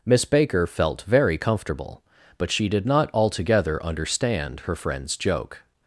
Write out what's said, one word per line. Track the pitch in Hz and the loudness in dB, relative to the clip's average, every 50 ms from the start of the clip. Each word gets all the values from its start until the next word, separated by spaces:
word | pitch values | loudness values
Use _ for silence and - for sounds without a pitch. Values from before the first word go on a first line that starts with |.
| _ | _
Miss | 113 123 123 - | 4 4 4 4
Baker | - - 147 151 - - 90 87 | 4 4 4 4 4 2 0 0
felt | - - - 85 78 65 - - | 0 0 0 0 0 0 -6 -2
very | 95 113 135 143 95 82 | 2 2 4 4 2 0
comfortable, | 78 - 113 110 101 - - 78 67 - - - - _ _ _ _ _ _ _ | 0 0 0 -2 -2 -2 -6 -8 -8 -8 -14 -14 -18 _ _ _ _ _ _ _
but | _ 87 85 | _ -4 -4
she | - - 107 | -2 -2 0
did | 98 98 104 95 | 0 0 0 0
not | 123 143 151 147 - - | 2 2 2 2 2 0
altogether | 110 110 107 - - 87 80 110 104 85 80 78 - - | 0 0 2 0 -2 0 2 2 2 2 0 -4 -2 -4
understand | 82 80 78 78 - - - - 120 113 85 73 65 64 - | -4 -4 -4 -4 -4 -2 -2 -2 -2 -2 -2 -4 -6 -8 -8
her | - - 82 | -6 -6 -6
friend's | - - 85 69 65 73 78 - | -4 -4 -6 -6 -4 -6 -8 -8
joke. | - - 98 85 - - - - - _ _ _ _ _ | -4 -2 -2 0 -2 -4 -8 -14 -20 _ _ _ _ _